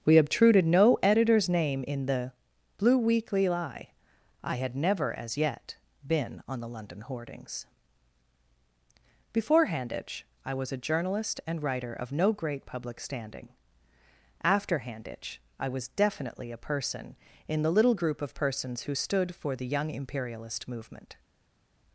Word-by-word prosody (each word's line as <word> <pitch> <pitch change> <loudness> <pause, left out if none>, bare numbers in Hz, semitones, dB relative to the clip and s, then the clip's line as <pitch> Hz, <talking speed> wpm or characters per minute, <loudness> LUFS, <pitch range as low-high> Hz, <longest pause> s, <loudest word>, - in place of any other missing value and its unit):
We 160 +1 +8
obtruded 195 +5 +7
no 190 +9 +7
editor's 220 0 +6
name 155 -7 +1
in 140 -2 -3
the 130 -2 -1 0.5
BLUE 245 +5 +5
WEEKLY; 225 -5 +2
lie 175 -1 -4 0.6
I - - -2
had 130 0 -4
never 170 +2 +1
as 115 +2 -6
yet 150 -1 -2 0.3
been 155 -6 -1
on 130 -2 -5
the 115 - -8
London 110 -3 -11
hoardings. 120 0 -9 1.7
Before 305 +9 +5
Handitch 125 - -5 0.2
I 135 - -4
was 130 -1 -4
a 135 - -3
journalist 185 - -1
and 165 -1 -3
writer 125 -4 -3
of 125 +3 -8
no 185 +8 +4
great 155 -9 -4
public 125 -1 -9
standing; 115 -6 -8 0.9
after 190 -1 +3
Handitch, 115 - -10 0.2
I - - -2
was 130 -1 -4
definitely 135 - -1
a - - -9
person, 140 +2 -4 0.3
in 155 0 0
the 160 - +3
little 225 +6 +6
group 165 -6 -2
of 145 - -6
persons 130 -4 -2
who 145 - -4
stood 180 +5 0
for 140 -5 -4
the 125 0 -6
Young 145 +3 -1
Imperialist 125 -6 -6
movement. 115 -2 -11
145 Hz, 145 wpm, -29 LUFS, 125-185 Hz, 1.7 s, We